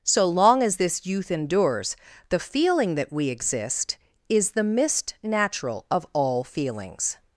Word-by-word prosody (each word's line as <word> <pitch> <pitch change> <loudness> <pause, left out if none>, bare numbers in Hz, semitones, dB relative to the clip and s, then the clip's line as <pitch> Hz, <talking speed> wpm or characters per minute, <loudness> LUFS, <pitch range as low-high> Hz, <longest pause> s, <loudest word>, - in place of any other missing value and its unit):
So 200 -5 +5
long 205 +9 +6
as 210 -6 +2
this 180 -1 -1
Youth 190 0 -4
endures, 175 +3 0 0.3
the - - +2
feeling 290 - +1
that 145 -1 -4
we 150 -1 -1
exist, 125 -3 -2 0.3
is 215 -2 +3
the 220 -1 0
mist 250 +9 +1
natural 205 - -2
of 180 -2 0
all 130 -4 0
feelings. 110 - -4
185 Hz, 145 wpm, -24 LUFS, 145-215 Hz, 0.3 s, long